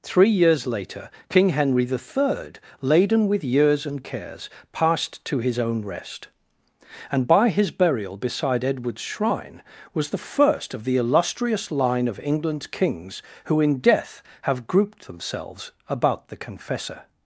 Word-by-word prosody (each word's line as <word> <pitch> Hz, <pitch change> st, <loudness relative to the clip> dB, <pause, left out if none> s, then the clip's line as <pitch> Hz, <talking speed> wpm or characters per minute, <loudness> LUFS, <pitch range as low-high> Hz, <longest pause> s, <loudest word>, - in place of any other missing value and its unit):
Three 190 Hz, +4 st, +5 dB
years 165 Hz, -, +4 dB
later 110 Hz, -8 st, -6 dB, 0.2 s
King 190 Hz, +1 st, +5 dB
Henry 135 Hz, -6 st, +2 dB
the 130 Hz, 0 st, -3 dB
Third., 280 Hz, -, -3 dB, 0.2 s
laden 195 Hz, +10 st, +4 dB
with 205 Hz, -2 st, 0 dB
years 145 Hz, +3 st, +3 dB
and 140 Hz, -2 st, -6 dB
cares, -, -, -9 dB, 0.2 s
passed 165 Hz, 0 st, 0 dB
to 140 Hz, -, -1 dB
his 125 Hz, 0 st, -1 dB
own 115 Hz, -2 st, -1 dB
rest, 100 Hz, -, -10 dB, 0.8 s
and 130 Hz, -3 st, 0 dB
by 205 Hz, -, +6 dB
his 205 Hz, 0 st, +1 dB
burial 115 Hz, -, 0 dB
beside 125 Hz, +2 st, -2 dB
Edward's 125 Hz, -4 st, -3 dB
Shrine 220 Hz, +2 st, -3 dB, 0.3 s
was -, -, -2 dB
the -, -, -5 dB
first 290 Hz, +1 st, +2 dB
of 110 Hz, -, -8 dB
the 130 Hz, 0 st, +1 dB
illustrious 175 Hz, -, +1 dB
line 125 Hz, -4 st, +1 dB
of 115 Hz, -, -6 dB
England's 150 Hz, 0 st, -2 dB
Kings 95 Hz, -, -3 dB, 0.2 s
who 155 Hz, -1 st, +2 dB
in 150 Hz, -2 st, +3 dB
death 130 Hz, -, +2 dB, 0.2 s
have 125 Hz, -3 st, -2 dB
grouped 200 Hz, -, 0 dB
themselves 85 Hz, -, -9 dB, 0.2 s
about -, -, -1 dB
the -, -, -12 dB
Confessor. -, -, -8 dB
145 Hz, 150 wpm, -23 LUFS, 125-185 Hz, 0.8 s, by